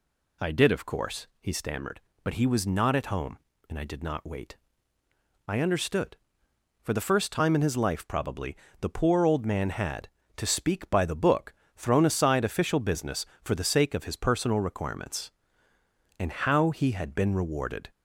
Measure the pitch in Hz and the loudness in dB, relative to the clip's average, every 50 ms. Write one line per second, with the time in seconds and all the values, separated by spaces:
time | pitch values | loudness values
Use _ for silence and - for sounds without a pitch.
0 | _ _ _ _ _ _ _ _ 92 82 78 78 135 135 90 - - - - 71 | _ _ _ _ _ _ _ _ -4 -4 4 6 6 6 6 2 -2 -6 -4 -4
1 | 53 - - - - _ _ _ _ - - - - - 76 67 69 - - - | -4 -6 -8 -12 -14 _ _ _ _ -6 -6 -4 -6 -6 -6 -6 -8 -10 -12 -14
2 | _ _ _ _ _ 101 - 95 120 127 123 113 92 101 92 98 110 127 135 139 | _ _ _ _ _ -6 -2 0 2 2 2 2 2 0 2 2 2 2 2 0
3 | - - 104 90 73 62 - - _ _ _ _ _ - 80 73 76 71 76 71 | -2 -2 -4 -4 -4 -4 -8 -14 _ _ _ _ _ -10 -8 -8 -8 -8 -8 -8
4 | 80 80 76 76 _ 76 80 67 - _ - _ _ _ _ _ _ _ _ _ | -6 -6 -6 -6 _ -10 -10 -10 -12 _ -18 _ _ _ _ _ _ _ _ _
5 | _ _ _ _ _ _ _ _ _ - 101 120 156 185 180 160 - - - 196 | _ _ _ _ _ _ _ _ _ -4 -2 -2 0 0 0 -2 -2 -4 -2 -4
6 | - - - _ _ _ _ _ _ _ _ _ _ _ _ _ _ - 107 104 | -4 -4 -10 _ _ _ _ _ _ _ _ _ _ _ _ _ _ -2 -2 -2
7 | - - 190 208 - - - - 156 160 160 151 147 151 123 123 113 101 85 - | 2 2 2 2 2 -2 0 0 2 4 4 4 2 2 2 2 0 0 0 -2
8 | - - - 78 - 71 65 67 65 67 71 - - - _ - - 95 _ - | -6 -6 -4 -4 -4 -4 -8 -8 -8 -8 -10 -12 -20 -20 _ -6 -6 -6 _ 2
9 | 160 165 175 175 175 160 156 139 107 110 104 98 98 95 92 - 104 80 67 55 | 2 4 4 4 4 4 2 2 0 0 0 0 0 -2 -2 -2 -4 -4 -4 -8
10 | - - _ _ _ _ _ - - - - - _ 151 190 - - _ - 101 | -12 -16 _ _ _ _ _ -8 -4 -2 -2 -2 _ -2 -2 -2 -2 _ 2 2
11 | 92 82 80 78 - 175 - - - - _ _ _ _ _ - - 120 120 143 | 4 2 0 2 4 4 4 4 0 -12 _ _ _ _ _ -6 2 4 6 6
12 | 165 156 - - 151 139 131 131 113 107 - - 170 - - 147 110 98 85 - | 6 4 4 4 4 4 4 4 2 0 0 -2 0 0 0 0 2 0 -2 -2
13 | - 71 65 - - _ - _ _ - 110 85 90 - - 147 147 139 - 90 | -4 -6 -6 -6 -8 _ -16 _ _ -2 -2 0 0 2 4 4 2 2 0 -6
14 | - - 95 - - 127 120 - - 123 110 107 98 90 _ - 82 67 52 50 | -6 -8 -8 -2 0 0 0 2 2 0 2 2 0 -2 _ -4 -6 -6 -6 -8
15 | 50 50 - - - - _ _ _ _ _ _ _ _ _ _ _ _ _ _ | -10 -10 -10 -10 -10 -12 _ _ _ _ _ _ _ _ _ _ _ _ _ _
16 | _ _ _ - 95 80 - - - 135 139 151 160 165 151 - 139 135 110 92 | _ _ _ -6 -6 -6 -4 -4 0 2 2 2 2 0 0 0 0 0 0 -2
17 | 82 71 73 98 98 101 98 95 90 82 78 73 65 64 58 50 - - _ _ | -6 -4 -2 0 0 2 2 0 -2 -2 -4 -4 -4 -6 -6 -8 -10 -14 _ _